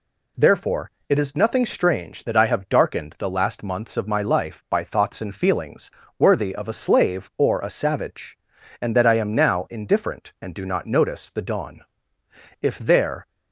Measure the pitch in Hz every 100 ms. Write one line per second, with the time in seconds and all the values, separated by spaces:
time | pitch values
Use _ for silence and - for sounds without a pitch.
0 | _ _ _ - 156 190 101 82 73 _
1 | _ 143 139 147 214 254 240 - 180 113
2 | 85 - - 107 113 113 92 127 160 92
3 | 76 - 98 92 101 - 98 92 110 -
4 | 101 104 104 147 82 - _ 87 87 -
5 | 101 - 107 - 190 113 76 - - _
6 | _ _ 165 170 98 - 104 - - 247
7 | 120 92 - - 139 98 104 - 147 143
8 | 85 - - _ _ _ - - 120 113
9 | 117 113 104 110 147 90 - 113 107 214
10 | - 71 - _ 92 85 95 92 - 127
11 | 104 73 - - 98 104 76 76 _ _
12 | _ _ _ - - _ 139 - 113 160
13 | 87 65 - _ _